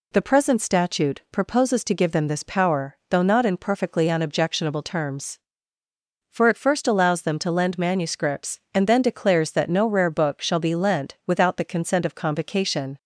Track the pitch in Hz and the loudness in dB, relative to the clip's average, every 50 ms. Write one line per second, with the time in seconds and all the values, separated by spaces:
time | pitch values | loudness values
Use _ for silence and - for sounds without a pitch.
0 | _ _ - 202 - - 269 277 285 - 262 220 - - - 180 175 175 - - | _ _ -2 -2 2 4 2 4 4 4 0 0 2 0 2 2 2 0 0 0
1 | 156 143 135 - _ _ - - 185 - - 247 262 247 262 226 - - 196 - | 0 0 -2 -6 _ _ -4 -4 -4 0 2 0 2 2 0 -2 0 -2 0 0
2 | 185 165 160 165 151 147 151 147 - - - 190 185 180 156 139 135 139 _ _ | 0 0 2 0 0 0 -2 -4 -6 -6 -2 0 2 2 2 0 -2 -6 _ _
3 | _ _ - 180 180 190 208 240 247 214 180 175 - - 202 - 196 - - 175 | _ _ 0 2 4 4 4 4 2 2 -2 -2 -2 -4 -2 -2 -4 -4 0 0
4 | 160 165 165 165 165 151 - - 160 165 - - 175 156 143 151 - - - 170 | 0 2 0 0 -2 -4 -2 -2 -2 -2 -2 -4 -4 -4 -4 -6 -8 -6 -6 -4
5 | 151 139 135 139 - - - _ _ _ _ _ _ _ _ _ _ _ _ _ | -4 -4 -6 -8 -10 -12 -14 _ _ _ _ _ _ _ _ _ _ _ _ _
6 | _ _ _ _ _ _ _ - 226 233 220 - - 269 294 285 - 254 220 190 | _ _ _ _ _ _ _ 2 2 2 2 2 0 0 0 2 0 0 2 4
7 | 180 180 180 175 - 165 151 156 - 185 165 180 180 185 180 180 175 175 190 196 | 4 2 2 0 -2 -4 -4 -2 -2 -2 0 0 0 0 0 -2 -2 0 0 -2
8 | 170 160 - - 165 147 143 - - - - _ _ _ - 190 196 202 226 262 | -2 -4 -4 -4 -4 -4 -4 -4 -8 -10 -12 _ _ _ 0 0 2 4 4 4
9 | 254 247 - - - 208 180 165 160 - - 160 147 - 170 190 220 233 208 196 | 2 0 -2 0 0 2 4 4 2 0 0 -2 0 0 0 0 0 2 2 0
10 | 180 170 151 - 156 143 - _ - - 180 165 160 165 170 170 185 208 190 147 | 0 0 0 0 0 0 0 _ -4 -2 -2 0 0 -2 -2 0 0 0 0 -2
11 | 135 - - _ _ - 180 - 185 175 - - 165 - - 170 170 - - 180 | -4 -8 -12 _ _ -2 0 2 2 0 0 -4 -6 -4 -4 -4 -2 0 -2 0
12 | 160 156 - - - 156 147 165 156 - - 196 190 - - 156 135 135 139 - | 0 -2 -6 -4 -4 -2 -2 -2 -6 -4 -4 -2 -2 -2 -4 -4 -6 -6 -10 -12
13 | _ | _